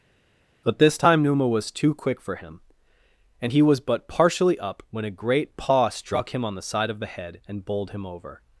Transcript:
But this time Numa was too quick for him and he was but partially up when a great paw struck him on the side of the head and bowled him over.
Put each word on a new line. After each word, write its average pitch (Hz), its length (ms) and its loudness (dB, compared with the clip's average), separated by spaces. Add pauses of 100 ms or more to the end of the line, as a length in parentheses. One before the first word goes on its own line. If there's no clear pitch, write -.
(640)
But 117 140 0
this 151 180 6
time 160 260 4
Numa 143 240 2
was 113 240 0
too 147 240 0
quick - 280 -4
for 92 140 -8
him 82 260 -16 (800)
and 120 100 -4
he 143 140 4
was 147 160 6
but - 280 -4
partially 175 520 2
up 98 320 -10
when 110 120 -6
a 107 80 -6
great 123 460 -2
paw 131 320 2
struck - 460 -6
him 123 100 -4
on 104 80 -6
the 95 80 -10
side 110 300 -4
of 107 80 -10
the 107 80 -8
head 87 400 -14
and 101 180 -10
bowled 101 240 -6
him 101 160 -10
over. 85 380 -14 (160)